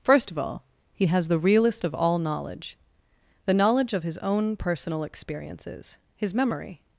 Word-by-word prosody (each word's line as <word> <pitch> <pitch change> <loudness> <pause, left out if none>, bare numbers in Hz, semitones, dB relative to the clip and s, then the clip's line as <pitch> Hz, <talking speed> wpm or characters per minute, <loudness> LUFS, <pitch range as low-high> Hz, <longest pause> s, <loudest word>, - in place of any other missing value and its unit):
First 265 -6 +6
of 165 - -12
all 140 - -5 0.3
he 195 - +2
has 175 0 +1
the 170 -2 +3
realest 215 +5 +4
of 170 - -2
all 170 +1 +2
knowledge 155 -2 -6 0.7
the 190 - +3
knowledge 225 +5 +4
of 190 -4 -1
his 170 +1 -5
own 215 +2 0
personal 170 -4 -3
experiences, 150 0 -10 0.2
his 205 -3 -3
memory. 250 -1 -2
185 Hz, 165 wpm, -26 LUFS, 165-215 Hz, 0.7 s, First